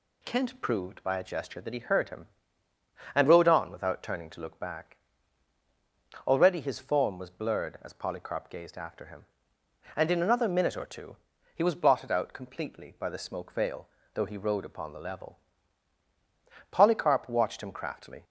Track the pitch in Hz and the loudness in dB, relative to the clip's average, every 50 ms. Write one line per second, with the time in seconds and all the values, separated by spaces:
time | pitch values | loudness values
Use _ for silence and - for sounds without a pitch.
0 | _ _ _ _ _ - - 247 269 233 - - - - 120 98 90 92 98 - | _ _ _ _ _ -2 0 0 0 0 -4 -6 -2 0 0 0 -2 -6 -10 -6
1 | _ 95 95 92 92 - 87 82 85 - - 101 101 117 117 120 - - 196 185 | _ -2 -2 -2 -4 -4 -6 -6 -6 -6 -12 -10 -8 -8 -8 -8 -2 0 0 0
2 | 139 - - - 85 _ _ _ _ _ _ _ _ _ _ _ _ _ _ - | 0 -2 -10 -14 -14 _ _ _ _ _ _ _ _ _ _ _ _ _ _ -20
3 | - - - 143 139 135 170 175 165 170 165 135 87 80 95 95 98 95 92 - | -18 -2 2 4 8 8 8 8 10 8 6 4 2 -2 -8 -2 -2 -2 -2 -2
4 | - - 98 87 82 80 - - 82 80 - _ 95 90 85 80 85 _ - _ | -4 -8 -6 -6 -8 -12 -10 -10 -10 -10 -8 _ -8 -8 -8 -10 -14 _ -20 _
5 | _ _ _ _ _ _ _ _ _ _ _ _ _ _ _ _ _ _ _ _ | _ _ _ _ _ _ _ _ _ _ _ _ _ _ _ _ _ _ _ _
6 | _ _ - - - - 135 135 165 190 180 165 113 135 113 - - - 147 147 | _ _ -20 -6 2 2 4 6 6 6 6 2 -4 -4 -6 -6 -4 0 2 2
7 | 131 107 95 90 92 87 _ _ 110 113 110 98 85 80 - - - - - _ | 2 0 -2 -6 -10 -10 _ _ -2 -2 -2 -2 -2 -4 -8 -12 -16 -18 -14 _
8 | - 98 87 90 _ - 87 80 - - - 87 85 78 - 92 85 85 - - | -6 -6 -6 -6 _ -8 -8 -8 -8 -10 -12 -12 -12 -12 -12 -12 -12 -12 -12 -14
9 | 85 82 82 76 - _ _ _ _ _ _ _ _ _ _ _ _ - - - | -16 -16 -16 -18 -20 _ _ _ _ _ _ _ _ _ _ _ _ -10 -2 -2
10 | 160 160 180 170 170 190 240 240 240 202 175 180 180 139 - 101 - - - - | 0 2 2 0 2 2 2 2 2 0 2 2 0 0 -2 -4 -10 -10 -10 -12
11 | - - - _ _ _ _ _ _ _ _ - 165 180 151 180 - 143 127 - | -12 -14 -16 _ _ _ _ _ _ _ _ -2 -2 -2 0 4 4 4 4 4
12 | - 110 92 90 - - - - 127 - - - 160 - - - - 71 - _ | 2 -2 -2 -2 -2 -4 -8 -14 -14 -12 -8 -8 -8 -8 -8 -14 -18 -18 -10 _
13 | 95 90 85 90 - - 104 90 87 - - 117 107 90 67 - - _ _ _ | -6 -6 -6 -6 -10 -8 -8 -8 -10 -6 -2 -2 -2 -2 -2 -8 -12 _ _ _
14 | _ _ _ - 104 95 104 101 98 107 104 101 87 - - - 80 76 76 78 | _ _ _ -4 -4 -2 -4 -4 -2 0 0 0 -2 -8 -8 -8 -8 -8 -8 -10
15 | 82 90 95 92 - - - _ _ _ _ _ _ _ _ _ _ _ _ _ | -8 -8 -8 -8 -12 -16 -16 _ _ _ _ _ _ _ _ _ _ _ _ _
16 | _ _ _ _ _ _ _ _ _ _ - - - _ - - 196 226 226 220 | _ _ _ _ _ _ _ _ _ _ -20 -20 -20 _ 6 8 8 8 8 2
17 | - 151 139 127 - - 117 117 113 101 - - - 98 90 - - 71 65 - | 4 2 2 2 0 0 2 2 2 2 0 -10 -10 -10 -8 -6 -8 -8 -8 -10
18 | - - 64 67 - _ | -14 -16 -16 -16 -16 _